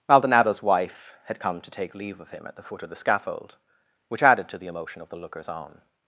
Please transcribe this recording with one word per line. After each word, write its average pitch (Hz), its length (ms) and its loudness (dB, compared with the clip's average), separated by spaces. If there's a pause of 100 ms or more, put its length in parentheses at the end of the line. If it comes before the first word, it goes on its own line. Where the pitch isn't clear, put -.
Maldonado's 123 540 6
wife 92 500 -2 (120)
had - 140 -10
come 87 240 -6
to - 100 -18
take 92 220 -8
leave 101 280 -12
of 82 80 -20
him - 180 -14
at - 80 -16
the - 80 -18
foot - 200 -12
of 82 60 -14
the 82 60 -12
scaffold, - 640 -2 (500)
which 117 160 -2
added 113 260 6
to 101 80 -12
the 90 100 -12
emotion 85 340 -10
of 82 80 -16
the 85 80 -12
lookers 85 320 -12
on. 76 320 -12 (280)